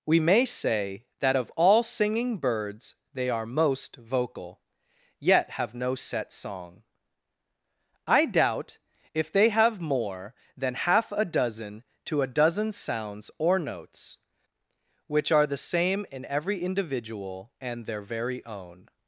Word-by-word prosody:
We 160 +2 +4
may 185 +10 +5
say 105 - +2
that 135 -1 +3
of 130 -3 -1
all 195 +8 +6
singing 230 +1 +1
birds 110 - -3 0.2
they 130 -2 -2
are 115 -2 -2
most 135 +3 0
vocal, 125 +1 -5 0.6
yet - - +4
have 110 - -5
no 125 +1 -2
set 130 - -1
song. 90 -4 -4 1.3
I - - +6
doubt - - 0 0.3
if 160 0 -2
they 205 +3 +6
have 220 -2 +3
more 115 - -4 0.2
than 130 -1 -3
half 205 - +2
a 210 +1 0
dozen 110 - -3 0.2
to 150 -3 0
a 135 - 0
dozen 165 - +2
sounds 105 - 0
or 180 +4 +2
notes 155 - -5 0.9
which 150 +1 0
are 150 -1 +5
the 140 -1 -4
same 180 +7 +2
in 135 -1 -10
every 170 +8 -2
individual 120 - -5
and 120 -3 -7
their 105 -2 -5
very 120 +4 -5
own. 90 -5 -13
135 Hz, 140 wpm, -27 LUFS, 115-175 Hz, 1.3 s, all